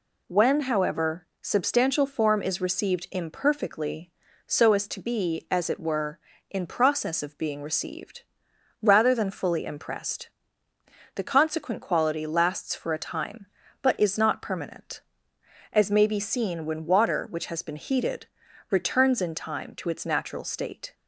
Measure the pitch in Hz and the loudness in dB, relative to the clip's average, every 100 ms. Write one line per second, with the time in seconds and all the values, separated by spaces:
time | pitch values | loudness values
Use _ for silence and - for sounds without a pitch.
0 | _ _ _ 180 240 294 262 220 180 160 | _ _ _ 4 4 4 2 0 0 0
1 | 160 175 _ _ - 202 185 240 269 285 | -2 -4 _ _ -2 0 2 2 2 2
2 | 277 - 220 214 190 180 180 - 202 175 | 0 2 2 4 0 -2 -2 0 0 0
3 | - 185 165 - 277 294 180 - 151 156 | -2 -6 -6 0 0 0 -4 -4 -4 -4
4 | 175 _ _ _ _ - 226 202 - - | -12 _ _ _ _ 4 6 6 0 -6
5 | 226 233 180 160 _ 180 175 - 160 151 | -4 0 0 -2 _ -2 0 -2 0 -2
6 | 151 165 _ _ _ 196 180 - 262 285 | -2 -8 _ _ _ -6 -6 2 2 2
7 | 180 165 147 _ 156 143 147 - - - | -4 -6 -8 _ -4 -4 -4 -4 -6 -10
8 | - - _ _ _ _ _ _ 208 202 | -14 -18 _ _ _ _ _ _ 4 6
9 | 240 240 196 - 185 170 - 147 - - | 6 2 0 0 0 0 -2 -8 -8 -8
10 | - - - _ _ _ _ _ _ - | -8 -10 -14 _ _ _ _ _ _ -20
11 | - - 185 262 311 - - 240 - 170 | -10 -8 2 4 4 0 -4 -8 0 2
12 | 156 156 156 165 175 190 - - 165 156 | 2 0 -2 2 2 0 -8 -8 -4 -4
13 | - 160 - - 196 _ _ _ 269 - | -4 -6 -6 -10 -18 _ _ _ -2 2
14 | 202 214 220 214 - 180 143 - _ - | 2 4 0 0 -4 -6 -6 -12 _ -16
15 | _ _ _ _ _ - - 214 202 208 | _ _ _ _ _ -20 0 2 4 4
16 | 208 208 - 247 214 165 156 156 156 185 | 4 2 -2 -2 -2 -2 -4 -4 2 4
17 | 214 147 156 170 - 165 - 151 - 262 | 4 0 -4 -6 -6 -8 -6 -10 -2 0
18 | 175 - - _ _ - _ 185 - 254 | 0 -4 -12 _ _ -20 _ 0 2 2
19 | 262 240 175 156 - 147 - - 175 165 | 4 2 -2 -4 -6 -8 -8 -6 -4 -4
20 | 170 147 - - - - 147 - - _ | -2 -2 -2 -8 -8 -6 -6 -6 -16 _